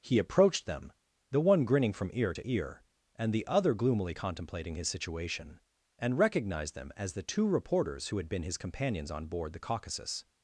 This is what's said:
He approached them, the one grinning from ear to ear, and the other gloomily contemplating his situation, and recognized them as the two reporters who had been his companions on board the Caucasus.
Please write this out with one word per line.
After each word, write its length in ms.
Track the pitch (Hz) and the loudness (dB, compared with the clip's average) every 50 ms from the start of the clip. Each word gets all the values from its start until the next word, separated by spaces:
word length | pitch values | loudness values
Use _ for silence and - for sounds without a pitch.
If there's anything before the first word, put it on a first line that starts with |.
He 160 | - - 127 | 0 4 4
approached 480 | 110 92 - - - 196 196 - - - | 4 4 4 6 6 6 6 6 0 -4
them, 260 | - 82 65 65 - - _ _ _ _ _ _ _ | -4 -8 -8 -8 -14 -18 _ _ _ _ _ _ _
the 100 | 131 143 | 0 2
one 240 | 160 185 196 170 131 | 6 6 6 6 6
grinning 300 | 104 131 143 131 110 95 | 4 6 6 6 2 2
from 180 | - 101 90 - | -2 -4 -4 0
ear 200 | 120 120 92 | 0 0 0
to 180 | 82 - - 117 | 0 -4 -4 0
ear, 340 | 127 101 73 69 - - _ _ _ _ _ _ _ | 0 0 0 -2 -8 -14 _ _ _ _ _ _ _
and 160 | - 113 110 | -4 -2 0
the 140 | 107 113 - | 0 0 0
other 280 | - 147 202 185 170 117 | 2 2 2 4 4 2
gloomily 400 | 98 117 131 120 104 92 87 | 4 2 2 2 2 0 -2
contemplating 640 | 82 - - 95 85 - 87 - - 85 78 82 80 | -4 -4 -4 -4 -4 -4 -8 -8 -8 -8 -6 -6 -6
his 140 | 80 80 - | -4 -4 -6
situation, 680 | - 85 - - 82 82 85 85 - - 82 71 76 - _ _ _ _ _ _ _ _ | -6 -6 -6 -6 -4 -4 -4 -4 -6 -8 -10 -14 -18 -20 _ _ _ _ _ _ _ _
and 200 | 120 123 127 143 | -2 -2 4 4
recognized 560 | 208 220 - 170 113 98 87 78 78 73 - | 2 4 4 0 -2 0 -2 -2 -4 -6 -8
them 180 | - 65 69 - | -10 -12 -12 -8
as 180 | - 101 92 | -6 -6 -6
the 100 | - 98 | -6 -6
two 240 | 90 - - 208 214 | -8 -4 0 0 2
reporters 600 | 208 185 127 - - 175 185 160 78 71 67 - | 2 2 0 0 2 0 0 0 0 -4 -6 -6
who 100 | - 110 | -4 -4
had 120 | 101 85 80 | -4 -2 -2
been 140 | 101 90 | -2 -2
his 140 | 80 90 87 | -2 -4 -6
companions 540 | - - 95 - - 135 135 107 82 73 73 | -6 -6 -8 -4 -2 -2 -2 0 -2 -4 -4
on 160 | 78 76 80 | -6 -6 -6
board 260 | 80 87 85 82 80 | -4 -4 -4 -4 -4
the 60 | 78 82 | -8 -10
Caucasus. 680 | - - 117 110 - 95 - - 57 - - - - _ _ _ | -4 -2 -4 -2 -2 -8 -10 -8 -8 -8 -10 -10 -12 _ _ _